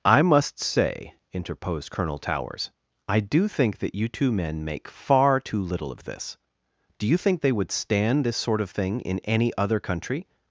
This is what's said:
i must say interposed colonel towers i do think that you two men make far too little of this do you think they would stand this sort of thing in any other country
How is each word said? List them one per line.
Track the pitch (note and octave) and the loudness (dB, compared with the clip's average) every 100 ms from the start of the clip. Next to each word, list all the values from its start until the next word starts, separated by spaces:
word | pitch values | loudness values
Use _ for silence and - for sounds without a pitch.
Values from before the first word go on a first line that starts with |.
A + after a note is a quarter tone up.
i | G2 A#2 | 6 6
must | F3 D3 - - | 8 4 4 -6
say | - - E2 G1+ - _ _ | -2 0 0 -2 -12 _ _
interposed | F#2 F2 D2+ F#2 D#2+ - | -8 -6 -6 -4 -6 -6
colonel | - E2+ D2 | -4 -4 -4
towers | - D2 B1 - - _ _ _ - | -4 -4 -6 -10 -12 _ _ _ 0
i | G#2+ | 0
do | G2+ D3+ G#3 | 2 0 2
think | - A#2 F#2+ | 2 0 0
that | F#2+ | -6
you | G2+ A2+ | -2 -4
two | - C3+ | 0 0
men | G#2 D#2+ D#2 | 0 -2 -4
make | D#2 D2+ - | -4 -6 -10
far | - - C3+ C#3 C3+ | -20 2 4 4 2
too | - G#2+ | -2 -4
little | F2+ F2 C#2+ | -2 -4 -6
of | A#1 | -8
this | - G1+ - - _ _ _ _ _ _ | -10 -10 -12 -16 _ _ _ _ _ _
do | |
you | G#2+ E3+ | 0 2
think | G3+ F3+ | 2 2
they | C#3 | 2
would | A2+ F#2 | 0 -2
stand | - - G2+ G#2+ C#3 | -4 -2 0 2 2
this | A#2+ A2 | 0 -2
sort | - G#2+ | -2 -2
of | G2 | -2
thing | - F#2+ A2 | -2 -2 -2
in | - F#2 | -2 -4
any | - A2+ A#2 - | 0 2 2 0
other | G2+ G#2+ | 0 0
country | - F2 - C#3+ - _ _ | 0 -4 -4 -8 -8 _ _